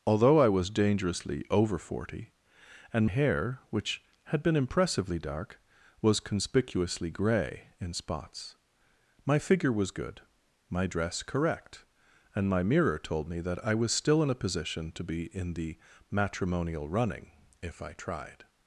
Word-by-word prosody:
Although 115 Hz, +8 st, +8 dB
I 145 Hz, -, +8 dB
was 95 Hz, -1 st, +1 dB
dangerously 105 Hz, -4 st, 0 dB
over 105 Hz, -3 st, +4 dB
forty, -, -, -10 dB, 0.6 s
and 110 Hz, -2 st, +4 dB
hair, 130 Hz, 0 st, +1 dB
which 105 Hz, -3 st, -3 dB, 0.2 s
had 160 Hz, -, -1 dB
been 165 Hz, +1 st, +3 dB
impressively 130 Hz, -, +2 dB
dark, 75 Hz, -, -8 dB, 0.4 s
was 110 Hz, -1 st, +5 dB
conspicuously 95 Hz, -5 st, 0 dB
gray 105 Hz, +3 st, 0 dB
in 85 Hz, -2 st, -7 dB
spots, -, -, -7 dB, 0.7 s
my 145 Hz, +2 st, +4 dB
figure 165 Hz, -5 st, +3 dB
was 100 Hz, -3 st, 0 dB
good, -, -, -9 dB, 0.5 s
my 90 Hz, +1 st, -1 dB
dress 85 Hz, -1 st, -2 dB
correct, -, -, -2 dB, 0.5 s
and 100 Hz, -1 st, 0 dB
my 90 Hz, -2 st, +2 dB
mirror 140 Hz, -, +4 dB
told 80 Hz, 0 st, -5 dB
me 85 Hz, -1 st, -5 dB
that 90 Hz, +1 st, -5 dB
I 110 Hz, 0 st, +2 dB
was 115 Hz, 0 st, +1 dB
still 150 Hz, +6 st, +5 dB
in 140 Hz, -, +2 dB
a 125 Hz, -, -1 dB
position 85 Hz, -5 st, -4 dB
to 95 Hz, -, -8 dB
be 85 Hz, +2 st, -6 dB
in 90 Hz, -3 st, -5 dB
the 80 Hz, -1 st, -6 dB, 0.3 s
matrimonial 90 Hz, -6 st, -2 dB
running 115 Hz, +8 st, -2 dB, 0.3 s
if -, -, -10 dB
I -, -, -9 dB
tried. -, -, -10 dB
100 Hz, 150 wpm, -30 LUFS, 85-120 Hz, 0.7 s, Although